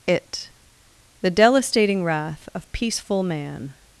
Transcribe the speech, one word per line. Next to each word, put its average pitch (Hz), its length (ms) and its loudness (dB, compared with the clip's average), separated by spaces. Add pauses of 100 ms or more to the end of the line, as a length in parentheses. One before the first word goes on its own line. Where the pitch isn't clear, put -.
It - 420 -2 (720)
the - 80 0
devastating 214 720 4
wrath 156 520 -4
of - 160 -12
peaceful 214 520 -4
man! 143 500 -6 (260)